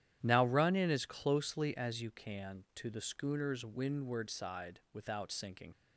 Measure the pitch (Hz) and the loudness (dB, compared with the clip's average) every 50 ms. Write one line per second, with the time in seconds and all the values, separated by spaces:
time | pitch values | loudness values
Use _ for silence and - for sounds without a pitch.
0 | _ _ _ _ - 117 120 123 127 123 123 143 156 175 190 190 185 170 151 127 | _ _ _ _ 4 6 8 8 8 6 6 6 6 6 4 4 4 4 2 2
1 | - - - - - 147 143 147 147 - - 156 151 147 - - 123 120 117 117 | 0 -6 -10 -2 2 4 4 4 2 -2 -2 -2 -2 -2 0 -2 -2 -2 -2 -4
2 | 117 110 - - - 110 101 98 95 95 95 95 98 _ _ - - 117 107 110 | -6 -8 -8 -10 -10 -8 -8 -8 -8 -8 -10 -12 -14 _ _ -8 -8 -6 -6 -4
3 | - - - - - 139 147 147 147 143 135 123 120 113 107 123 131 139 143 143 | -6 -6 -6 -4 -2 -2 0 0 0 -2 -2 -4 -6 -6 -4 -2 0 0 0 0
4 | 135 123 123 117 110 104 - - 101 90 92 90 90 90 92 - _ _ - 110 | -2 -2 -2 -2 -2 -4 -6 -6 -6 -4 -4 -6 -6 -8 -12 -16 _ _ -12 -8
5 | - - 107 104 95 85 - - - 98 90 - 90 82 - _ _ _ _ | -6 -4 -4 -4 -4 -4 -6 -6 -6 -8 -10 -12 -14 -16 -16 _ _ _ _